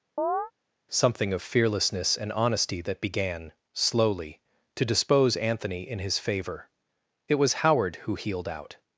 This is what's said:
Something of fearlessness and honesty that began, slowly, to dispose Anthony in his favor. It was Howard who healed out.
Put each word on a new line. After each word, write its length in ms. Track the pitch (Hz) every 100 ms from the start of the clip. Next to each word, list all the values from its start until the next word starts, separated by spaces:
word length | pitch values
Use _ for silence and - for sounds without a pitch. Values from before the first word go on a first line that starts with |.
| _ - 320 381 440 _ _ _ _
Something 420 | - 127 - 104
of 100 | 92
fearlessness 760 | - 120 113 101 - 95 90 -
and 160 | 107
honesty 480 | 104 117 92 - 90
that 200 | 87 95
began, 520 | 101 98 95 85 80 _ _
slowly, 640 | - - 113 113 92 78 - _ _ _
to 120 | - 117
dispose 500 | 110 - 139 131 107
Anthony 520 | 113 113 101 90 113
in 100 | 107
his 200 | 95 -
favor. 500 | - 98 92 80 - _ _ _ _ _ _
It 60 |
was 260 | 147 139 -
Howard 320 | 160 147 95 -
who 120 | -
healed 340 | 98 107 92 85
out. 300 | 78 - - _